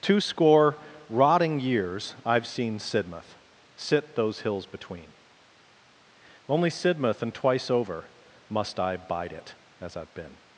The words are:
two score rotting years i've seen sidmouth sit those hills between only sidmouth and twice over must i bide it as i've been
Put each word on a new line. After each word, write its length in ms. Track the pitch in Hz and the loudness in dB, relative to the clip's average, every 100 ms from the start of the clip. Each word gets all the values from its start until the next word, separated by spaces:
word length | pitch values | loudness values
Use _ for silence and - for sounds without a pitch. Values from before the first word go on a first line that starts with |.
two 180 | - 202 | 4 2
score 580 | - - 160 151 151 143 - - - | 2 4 6 8 6 2 -16 -20 -6
rotting 500 | 113 139 175 165 147 | 4 4 6 2 0
years 560 | 127 117 90 95 - - | 0 0 0 -6 -10 -6
i've 220 | 117 117 110 | 0 0 0
seen 320 | - 117 107 | -6 -4 -4
sidmouth 580 | - 113 87 85 - - _ _ _ - | -2 -2 -2 -12 -16 -20 _ _ _ -16
sit 380 | - 151 - | -2 -2 0
those 260 | - 110 107 | -2 -2 -2
hills 240 | 113 101 | -4 -4
between 480 | 87 - - 90 78 - _ _ _ _ _ _ _ _ _ _ - - - | -8 -16 -14 -16 -16 -20 _ _ _ _ _ _ _ _ _ _ -20 -20 -2
only 220 | 151 170 | 0 0
sidmouth 500 | - 180 165 123 104 | 0 -2 0 0 0
and 140 | 117 | -6
twice 340 | - 135 127 - | 0 0 0 0
over 400 | 123 104 82 - - - - - | 0 0 -8 -12 -20 -20 -20 -6
must 320 | 107 101 - | -4 -4 -4
i 160 | 92 90 | -4 -4
bide 360 | 90 85 87 | -6 -6 -6
it 220 | 80 - - _ _ | -12 -18 -20 _ _
as 140 | 87 | -12
i've 200 | 85 78 | -12 -12
been 240 | - 78 69 _ | -14 -14 -18 _